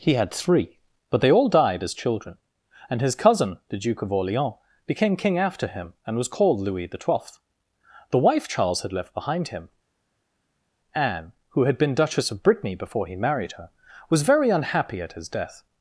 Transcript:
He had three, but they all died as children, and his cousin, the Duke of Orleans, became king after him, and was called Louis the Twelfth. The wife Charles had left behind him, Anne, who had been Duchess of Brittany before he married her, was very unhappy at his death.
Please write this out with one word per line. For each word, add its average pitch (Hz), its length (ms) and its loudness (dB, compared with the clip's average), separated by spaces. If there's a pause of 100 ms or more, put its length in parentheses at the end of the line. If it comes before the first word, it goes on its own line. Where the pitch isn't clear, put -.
He 151 140 4
had 107 180 0
three, - 460 0 (320)
but 113 100 2
they 131 100 6
all 247 160 6
died 120 360 4
as 87 100 -6
children, - 460 -6 (500)
and 120 120 -4
his 131 120 0
cousin, 165 460 2 (100)
the 107 80 -6
Duke 113 240 -4
of 101 100 -4
Orleans, 101 440 -2 (320)
became 196 280 0
king 185 220 0
after 190 300 -4
him, 87 260 -12 (140)
and 113 100 -4
was 123 100 -2
called 170 320 2
Louis 95 280 -4
the - 100 -12
Twelfth. - 400 -4 (720)
The 135 80 2
wife 240 300 2
Charles 90 340 -2
had 95 120 -8
left 92 200 -8
behind 165 360 -6
him, 87 200 -12 (1200)
Anne, 98 380 -2 (160)
who 135 160 0
had 131 120 2
been 143 200 0
Duchess 151 340 0
of 107 140 -10
Brittany 185 320 2
before 98 320 -6
he 92 80 -10
married 123 420 -2
her, 85 120 -20 (400)
was 160 120 2
very 269 280 4
unhappy 151 520 -2
at 82 120 -10
his 82 140 -12
death. - 360 -8 (160)